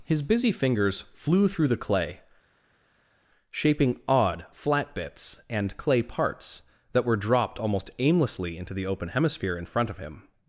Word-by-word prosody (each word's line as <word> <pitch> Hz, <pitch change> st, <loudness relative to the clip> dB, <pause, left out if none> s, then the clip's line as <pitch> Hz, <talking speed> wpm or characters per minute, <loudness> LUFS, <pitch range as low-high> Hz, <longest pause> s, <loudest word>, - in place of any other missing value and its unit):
His 160 Hz, -2 st, 0 dB
busy 230 Hz, -, +3 dB
fingers 110 Hz, -, +1 dB
flew 185 Hz, +6 st, +2 dB
through 170 Hz, -6 st, +1 dB
the 120 Hz, -3 st, +1 dB
clay, 95 Hz, -6 st, -2 dB, 1.3 s
shaping 145 Hz, -4 st, +2 dB
odd, 95 Hz, -10 st, +3 dB
flat 145 Hz, 0 st, -1 dB
bits -, -, -4 dB
and 100 Hz, -3 st, -3 dB
clay 120 Hz, -, +3 dB
parts 115 Hz, -1 st, -2 dB, 0.3 s
that 125 Hz, 0 st, +2 dB
were 115 Hz, -1 st, +3 dB
dropped 115 Hz, +2 st, +1 dB
almost 100 Hz, -4 st, -1 dB
aimlessly 125 Hz, -, +2 dB
into 90 Hz, +1 st, -9 dB
the 95 Hz, 0 st, -4 dB
open 95 Hz, -3 st, -4 dB
hemisphere 145 Hz, -, 0 dB
in 85 Hz, -, -9 dB
front 120 Hz, +2 st, -1 dB
of -, -, -10 dB
him. -, -, -14 dB
120 Hz, 155 wpm, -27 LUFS, 95-145 Hz, 1.3 s, busy